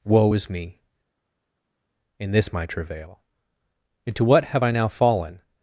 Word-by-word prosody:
Woe 105 0 +4
is 105 -1 -2
me, 90 -2 -11 1.4
in 100 -1 -8
this 105 -1 +1
my 85 -2 -5
travail! 80 -2 -11 0.8
Into 115 0 -3
what 140 +6 +5
have 140 -3 -2
I 120 -1 +2
now 115 -1 0
fallen? 95 -6 -1
105 Hz, 140 wpm, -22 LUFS, 90-115 Hz, 1.4 s, what